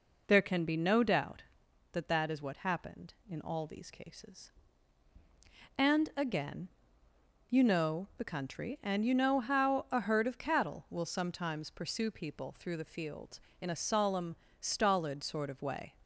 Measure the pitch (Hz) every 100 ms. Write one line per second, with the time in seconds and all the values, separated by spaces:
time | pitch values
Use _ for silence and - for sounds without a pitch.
0 | _ _ - 202 190 180 160 160 170 226
1 | 220 165 135 - - _ _ _ _ 175
2 | - 165 156 156 143 135 190 175 - -
3 | 175 - - 156 - 160 156 - - -
4 | 165 - - 185 - - _ _ _ _
5 | _ - - _ - - - - 277 302
6 | 311 - 277 180 143 135 185 _ _ _
7 | _ _ _ _ _ 254 247 180 160 160
8 | 196 - 233 147 135 - 160 285 208 202
9 | 226 254 262 269 226 277 269 269 - 247
10 | 196 220 220 247 277 311 170 156 - 175
11 | 170 - 180 - 170 156 156 - 170 -
12 | 220 - 156 - 131 - - 165 160 -
13 | 156 - - - - - - 143 - 220
14 | 202 190 170 170 _ _ - - 208 190
15 | 160 143 - 156 139 131 139 131 - -